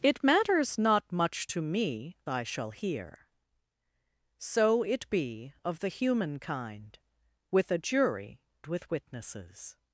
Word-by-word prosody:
It 285 +2 +4
matters 335 - +5
not 215 -2 +4
much 170 -1 0
to 175 - -3
me 160 - -2
I 130 -3 -2
shall 110 -1 -5
hear, 185 - -7 1.1
so 225 +1 +4
it 255 - -2
be 130 - -3
of 170 -2 -4
the 195 - -2
human 195 - 0
kind, 110 -9 -8 0.5
with 190 0 +3
a 175 - +2
jury 135 - 0 0.3
with 175 +2 -5
witnesses. 115 - -8
170 Hz, 125 wpm, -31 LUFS, -, 1.1 s, matters